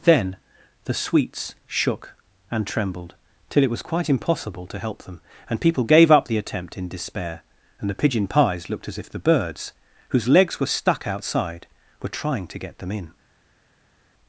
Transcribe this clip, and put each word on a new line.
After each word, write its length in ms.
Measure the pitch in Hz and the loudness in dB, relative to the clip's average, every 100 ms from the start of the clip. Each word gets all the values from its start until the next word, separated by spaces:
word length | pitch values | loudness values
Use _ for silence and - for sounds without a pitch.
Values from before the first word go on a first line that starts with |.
Then, 340 | - 151 92 92 _ _ _ _ | 6 4 2 -8 _ _ _ _
the 100 | - | -6
sweets 580 | 120 - 160 131 - - - _ | -6 2 2 2 -6 -12 -14 _
shook 480 | - - 107 - - _ _ _ | -2 -2 -2 -10 -20 _ _ _
and 160 | 113 | -4
trembled, 480 | 104 - 98 90 87 _ _ _ _ | -2 -2 -2 -4 -12 _ _ _ _
till 140 | - | 2
it 60 | 135 | 2
was 140 | 117 | -2
quite 260 | - 170 165 | -4 -4 0
impossible 560 | 135 - 156 - 92 90 | 0 0 -2 -4 -10 -10
to 120 | - | -8
help 260 | 107 101 | -8 -8
them, 160 | - 90 _ - - | -14 -16 _ -20 -6
and 100 | 113 | 0
people 240 | 165 160 | 2 0
gave 260 | 117 156 160 | 6 6 8
up 160 | 147 - | 6 4
the 100 | 110 | -4
attempt 400 | - 95 85 - | -2 -8 -8 -8
in 100 | 90 | -8
despair; 560 | 87 - 101 87 82 _ _ _ _ | -8 -8 -6 -8 -10 _ _ _ _
and 80 | 101 | -6
the 120 | 98 | 0
pigeon 240 | 147 117 101 | 0 2 2
pies 440 | 151 117 90 - | 4 4 0 -6
looked 180 | 107 - | -8 -6
as 100 | 104 | -10
if 140 | - | -8
the 80 | 98 | -2
birds, 540 | 160 151 87 80 - _ _ _ _ | 2 2 2 -6 -14 _ _ _ _
whose 180 | 127 110 | 0 6
legs 300 | 160 185 - | 6 4 0
were 80 | 135 | -4
stuck 400 | - - 156 110 | 0 -2 -2 -4
outside, 600 | 101 - 135 87 85 - _ _ _ | -6 -4 -2 -2 -6 -16 _ _ _
were 60 | 101 | -8
trying 400 | - 156 123 87 | -6 -4 -4 -6
to 120 | - | -10
get 180 | 90 - | -10 -8
them 140 | 92 | -6
in. 200 | 104 82 _ _ _ _ _ _ _ _ _ _ _ | -6 -8 _ _ _ _ _ _ _ _ _ _ _